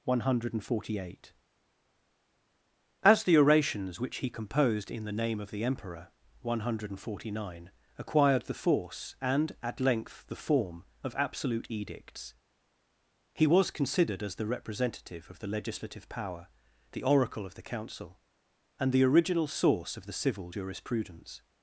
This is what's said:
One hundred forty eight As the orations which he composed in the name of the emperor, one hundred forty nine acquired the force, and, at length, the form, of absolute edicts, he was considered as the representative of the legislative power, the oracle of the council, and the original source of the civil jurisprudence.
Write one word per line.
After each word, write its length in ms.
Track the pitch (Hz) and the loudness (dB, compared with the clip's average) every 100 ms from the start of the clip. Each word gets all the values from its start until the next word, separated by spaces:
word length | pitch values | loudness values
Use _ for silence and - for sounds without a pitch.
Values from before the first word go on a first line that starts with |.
One 180 | - 127 | 0 0
hundred 420 | 117 123 117 113 | 2 0 0 -4
forty 340 | - 113 - 104 | -2 -4 -2 -4
eight 360 | 90 - - _ _ _ _ _ _ _ _ _ _ _ _ _ _ _ _ _ | -4 -12 -20 _ _ _ _ _ _ _ _ _ _ _ _ _ _ _ _ _
As 200 | 196 214 | 6 6
the 140 | - 160 | 6 6
orations 640 | 143 156 143 104 95 87 | 8 6 4 -4 -6 -4
which 180 | 127 - | -6 -4
he 140 | 123 | -6
composed 580 | - 107 139 131 107 - | -6 -4 2 2 2 -4
in 160 | 120 | -6
the 60 | 107 | -4
name 280 | 104 117 110 | -2 -2 -2
of 120 | 104 | -6
the 120 | 104 | -2
emperor, 440 | 117 131 95 85 90 _ _ _ | -2 -2 -6 -12 -14 _ _ _
one 200 | 117 117 | -4 -2
hundred 380 | 110 113 104 98 | -2 -2 -4 -6
forty 380 | - 101 110 107 | -8 -6 -6 -4
nine 320 | 101 85 87 _ _ - | -6 -10 -16 _ _ -14
acquired 460 | - 151 143 131 | 0 4 6 4
the 100 | - | 0
force, 600 | 117 180 131 87 - - - | -2 0 0 0 -12 -14 -6
and, 340 | 131 139 156 - | -2 0 0 -4
at 180 | 120 120 | -8 0
length, 460 | 131 117 117 - - | 2 2 -2 -16 -12
the 80 | |
form, 500 | - - 143 95 85 - _ | -10 2 2 2 -6 -16 _
of 100 | 131 | -6
absolute 520 | - 139 - 135 113 - | -2 -4 -2 -2 -2 -2
edicts, 680 | 110 101 82 - - - _ _ _ _ _ _ _ _ _ _ | -6 -4 -10 -12 -16 -16 _ _ _ _ _ _ _ _ _ _
he 140 | - 156 | 0 4
was 240 | 180 185 | 6 4
considered 500 | - 127 - 165 92 | 0 -2 2 0 0
as 140 | 101 | -6
the 100 | - | -4
representative 840 | 107 117 - 107 123 - - 85 - | -2 -2 -6 -2 -2 -2 -12 -12 -12
of 100 | 92 | -10
the 80 | 98 | -4
legislative 600 | 107 101 - 110 104 - | -4 -4 -8 -10 -12 -10
power, 380 | - 101 85 87 _ _ _ _ | -8 -6 -8 -12 _ _ _ _
the 120 | - | -4
oracle 420 | 127 143 127 - | 2 4 2 -2
of 100 | 95 | -8
the 60 | - | -12
council, 580 | - 117 110 - 85 - _ _ _ _ _ _ | -8 -6 -6 -12 -14 -14 _ _ _ _ _ _
and 120 | 131 | 2
the 120 | 131 | 6
original 440 | 131 151 170 170 151 | 6 6 4 0 -2
source 500 | - 170 98 82 - | 2 4 4 -2 -10
of 80 | |
the 80 | 98 | -10
civil 380 | - 139 101 87 | -2 -2 -2 -6
jurisprudence. 920 | 95 95 92 - 117 107 82 - - _ _ | -6 -6 -8 -4 -4 -4 -10 -16 -18 _ _